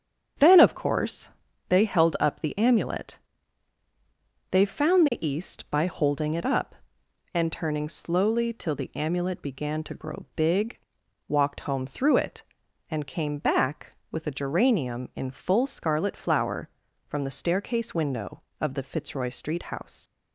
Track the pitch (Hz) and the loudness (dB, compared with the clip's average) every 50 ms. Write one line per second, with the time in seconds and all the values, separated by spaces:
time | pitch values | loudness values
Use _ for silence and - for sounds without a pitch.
0 | _ _ _ _ _ _ _ - 277 339 381 359 262 - - - - 143 - - | _ _ _ _ _ _ _ 4 8 8 10 10 8 8 6 -2 -2 0 0 0
1 | - 226 - - - - - _ _ _ _ _ _ _ 185 185 220 208 - 185 | 0 -2 -4 -6 -6 -8 -18 _ _ _ _ _ _ _ 2 2 2 2 4 4
2 | 160 170 - - - 151 - - - 151 - - 220 254 247 214 135 - - - | 4 4 2 2 0 0 0 -2 -4 -4 0 2 2 4 4 2 2 -2 -4 -6
3 | - - - _ _ _ _ _ _ _ _ _ _ _ _ _ _ _ _ _ | -8 -10 -16 _ _ _ _ _ _ _ _ _ _ _ _ _ _ _ _ _
4 | _ _ _ _ _ _ _ _ _ _ - 185 196 202 - - 285 320 370 370 | _ _ _ _ _ _ _ _ _ _ 2 2 2 2 0 0 2 4 6 6
5 | 330 277 247 - 180 151 139 151 185 - - - - _ - 147 165 180 - - | 4 4 2 -2 -2 -2 -2 -2 -4 -6 -10 -10 -8 _ -2 0 0 -2 0 0
6 | 156 143 147 - 156 151 156 165 - 269 262 165 - _ - - - _ _ _ | 0 0 2 0 -2 -2 -2 -2 -2 0 -2 -2 -2 _ -14 -20 -20 _ _ _
7 | _ _ _ _ _ _ - 170 165 165 - - 175 156 151 147 151 151 - - | _ _ _ _ _ _ -2 0 0 0 -2 -2 -2 -2 -2 -2 -2 -2 -2 -4
8 | - - 170 180 196 214 226 233 233 233 226 _ - 165 143 139 135 - - 147 | -2 0 0 2 2 2 2 0 0 -2 -4 _ -4 -4 -2 -2 -4 -6 -4 -4
9 | 151 160 175 180 175 185 185 - - 143 135 - 151 147 151 156 156 - 160 - | -2 -2 0 -2 -2 -2 -4 -4 -6 -10 -6 -4 -4 -4 -4 -4 -4 -6 -10 -8
10 | - 156 - - - _ _ - 156 160 175 196 220 233 - _ _ _ _ _ | -8 -8 -8 -8 -12 _ _ 0 2 2 2 2 0 -2 -8 _ _ _ _ _
11 | _ _ _ _ _ - 151 147 143 143 - - - - 139 131 131 131 - - | _ _ _ _ _ -2 0 0 0 0 -2 -8 -6 -4 -4 -4 -4 -6 -6 -2
12 | 254 302 285 160 - - _ - - _ _ _ _ _ _ _ _ _ 160 151 | 2 2 4 2 2 -2 _ -16 -20 _ _ _ _ _ _ _ _ _ -4 -4
13 | 143 - - 175 156 147 147 147 - - 392 320 151 131 156 _ - - _ _ | -4 -4 -4 -4 -2 -2 -4 -2 0 0 2 2 0 0 -4 _ -18 -20 _ _
14 | _ _ - 156 - 151 - - 143 135 143 175 233 269 240 170 131 123 120 123 | _ _ -8 -6 -6 -6 -4 -4 -6 -2 0 2 2 2 2 0 -2 -4 -6 -6
15 | 127 - _ - 139 131 135 - - - 185 226 262 - - - - 165 151 156 | -8 -8 _ -6 -8 -6 -8 -8 -2 0 2 2 2 0 -4 -4 -2 -2 0 0
16 | 175 202 - - - 175 156 131 117 104 101 - - _ _ _ _ _ _ _ | -2 -4 -6 -6 -2 0 0 0 0 -2 -4 -6 -8 _ _ _ _ _ _ _
17 | _ _ - 147 139 135 - - - 170 175 196 196 - 240 233 226 - - 170 | _ _ -6 -4 -4 -4 -6 -4 -2 -2 -2 -2 -2 -2 -4 -4 -4 -2 -2 -2
18 | 156 143 131 117 101 - - - _ _ _ _ 160 139 135 143 131 - - 151 | -2 0 -2 -4 -6 -8 -10 -14 _ _ _ _ -6 -4 -4 -6 -8 -4 -6 -6
19 | - - - 143 123 123 - - - 151 160 175 - - - - - - - - | -6 -4 -6 -4 -4 -4 -4 -6 -6 -6 -6 -6 -6 -8 -8 -8 -8 -10 -12 -12
20 | - - _ _ _ _ | -12 -16 _ _ _ _